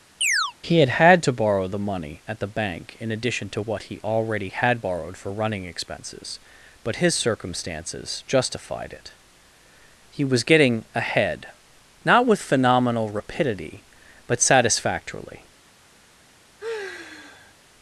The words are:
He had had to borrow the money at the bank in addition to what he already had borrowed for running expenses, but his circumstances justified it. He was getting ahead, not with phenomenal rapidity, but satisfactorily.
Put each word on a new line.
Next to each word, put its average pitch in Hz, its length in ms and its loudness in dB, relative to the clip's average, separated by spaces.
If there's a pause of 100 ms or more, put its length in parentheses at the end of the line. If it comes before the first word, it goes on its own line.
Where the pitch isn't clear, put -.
(640)
He 170 140 4
had 135 100 6
had 165 360 6
to 135 80 2
borrow 104 340 2
the 101 180 -4
money 85 420 -6
at 113 140 -8
the 101 60 -4
bank 104 520 -6
in 113 120 -6
addition 110 400 -4
to 110 100 -4
what 107 300 -4
he 98 120 -10
already 107 540 -2
had 123 260 0
borrowed 90 380 -6
for 98 160 -10
running 107 320 -4
expenses, - 760 -12 (460)
but 113 120 -4
his 170 180 2
circumstances - 1120 -6
justified - 640 -2
it. - 200 -18 (1000)
He 147 120 -6
was 131 200 2
getting 131 420 4 (100)
ahead, 101 520 -2 (580)
not 226 220 6
with 214 160 4
phenomenal 123 680 4
rapidity, 104 760 -4 (420)
but 120 160 0
satisfactorily. - 1040 2 (2500)